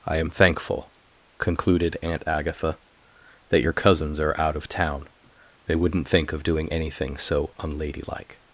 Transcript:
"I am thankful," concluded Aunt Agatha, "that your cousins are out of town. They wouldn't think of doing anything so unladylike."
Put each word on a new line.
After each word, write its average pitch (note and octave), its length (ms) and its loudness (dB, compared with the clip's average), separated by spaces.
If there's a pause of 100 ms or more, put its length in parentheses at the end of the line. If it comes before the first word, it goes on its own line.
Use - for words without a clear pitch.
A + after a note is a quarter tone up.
"I D#2 120 -2
am E2 140 0
thankful," - 640 2 (460)
concluded E2+ 640 2
Aunt E2 240 -4
Agatha, D#2 520 -2 (720)
"that D2 120 6
your D#2+ 120 0
cousins D#2 440 4
are D#2 220 0
out D#2 160 0
of C#2+ 120 -8
town. D2 400 -4 (580)
They D#2+ 100 0
wouldn't E2+ 320 0
think D#2+ 240 2
of D#2 120 -6
doing D#2+ 280 0
anything D2+ 480 -4
so - 440 -2
unladylike." D2+ 800 -8 (120)